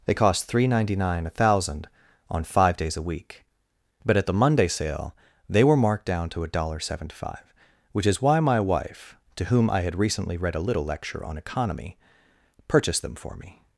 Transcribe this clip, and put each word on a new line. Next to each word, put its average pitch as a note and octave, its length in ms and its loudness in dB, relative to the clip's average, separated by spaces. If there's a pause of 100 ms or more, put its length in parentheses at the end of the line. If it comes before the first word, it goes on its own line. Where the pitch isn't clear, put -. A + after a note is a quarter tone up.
They - 80 0
cost G2 340 2
three B2 160 2
dollars - 20 4
and A2 340 0
ninety F#2 140 0
nine E2+ 100 -4
cents D#2+ 100 -8
a - 40 -14
thousand G2 500 2 (420)
on E2 140 -4
five F2+ 340 4
days D#2+ 200 -4
a D#2 60 -6
week, D#2+ 420 -10 (580)
but G#2 140 2
at G2 80 2
the F#2 80 0
Monday A#2+ 340 4
sale - 480 -6 (320)
they G#2 160 4
were D3+ 140 6
marked G#2+ 280 2
down E2+ 240 -2
to - 100 -6
one E2 120 -4
dollar D#2+ 240 -2
and D#2 80 -8
seventy D#2 340 -10
five - 200 -10
cents, - 160 -20 (380)
which G#2 160 0
is G2 140 2
why D3 180 4
my C3+ 200 2
wife, - 560 -2 (200)
to F#2 100 -4
whom A#2 240 4
I G2 120 0
had F2 140 -4
recently F2+ 420 -2
read E2+ 180 -4
a E2+ 120 -2
little E2 180 -2
lecture - 380 -8
on D#2 140 -10
economy, F2+ 640 -6 (680)
purchased - 360 2
them - 140 -10
for - 200 -12
me. - 260 -18 (160)